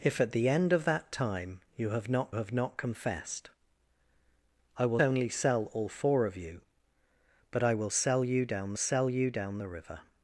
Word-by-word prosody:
"If 145 - +2
at 115 - +3
the 120 +2 +3
end 175 +6 +4
of 170 -3 +4
that 160 -2 0
time 95 -6 -4 0.2
you 110 -2 -2
have 115 0 -3
not 130 -3 0
have 115 0 -5
not 125 +1 -2
confessed, 120 -5 -5 1.3
I 125 - +2
will 115 -1 +3
only 130 -4 +4
sell 120 -3 +2
all 110 -2 -2
four 140 +3 +2
of 100 -2 -6
you, 85 -1 -12 0.9
but 125 - -1
I 120 -1 +5
will 105 -1 -3
sell 130 +2 +3
you 125 0 +1
down 100 -3 -4
sell 130 +3 +2
you 130 0 +1
down 100 -3 -5
the 100 -2 -7
river!" 85 -3 -12
120 Hz, 190 wpm, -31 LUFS, 105-130 Hz, 1.3 s, I